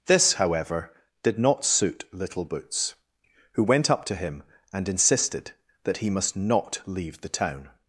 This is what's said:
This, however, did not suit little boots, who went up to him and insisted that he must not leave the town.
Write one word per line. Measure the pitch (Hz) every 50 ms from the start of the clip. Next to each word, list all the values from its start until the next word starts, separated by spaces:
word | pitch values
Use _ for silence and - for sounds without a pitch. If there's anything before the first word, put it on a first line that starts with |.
| _
This, | - 185 180 - - -
however, | - 98 87 85 80 78 - 85 82 82 - _ _ _ _ _ _ -
did | 117 101
not | 110 117 135 139 - -
suit | - - - 107 87 - - - _
little | - 92 95 90 - 92 87
boots, | 73 82 71 - _ - - - - - _ _ _ _ _ _ _ _ _ _ _ _
who | - 110
went | 101 127 143 147 -
up | 143 - -
to | - 104
him | 85 90 80 73 71 - _ _ _ _ _
and | - 95 95
insisted | 101 92 90 - - - - - - - - - - - _ _ _ _ _ _
that | 98 92
he | - 107 107
must | 98 95 95 - -
not | 98 98 107 117 101 - - - - -
leave | 98 95 92 87 80 73 -
the | - 78
town. | - - 104 82 69 69 71 - _ _ _